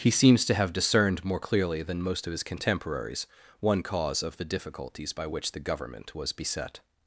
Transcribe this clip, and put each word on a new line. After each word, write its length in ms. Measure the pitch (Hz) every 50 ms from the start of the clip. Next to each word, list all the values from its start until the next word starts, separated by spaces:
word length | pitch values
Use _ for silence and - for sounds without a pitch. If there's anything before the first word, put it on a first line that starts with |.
He 80 | - 120
seems 360 | - - 135 131 123 113 -
to 100 | - 117
have 180 | 107 101 92 85
discerned 500 | 95 - - - 110 101 98 92 82 82
more 160 | 95 92
clearly 440 | 85 - - - 101 92 87 80 78
than 200 | 80 80 87 87
most 240 | 87 92 90 - -
of 60 | 85
his 100 | 85 80
contemporaries 880 | - - - - - 113 101 90 - 82 73 65 55 57 62 - - _ - - - - - _
one 240 | - 107 104 92 -
cause 400 | - 101 87 80 71 69 - -
of 140 | 82 -
the 80 | - 90
difficulties 680 | 80 - 78 - - - - 67 62 _ - 76 71
by 160 | - - 80
which 280 | 78 80 76 - - -
the 60 | 76
government 540 | 73 - 82 69 64 62 60 52 53 - -
was 180 | - 78 -
beset. 500 | - - - - - - 67 - - - _ _ _ _ _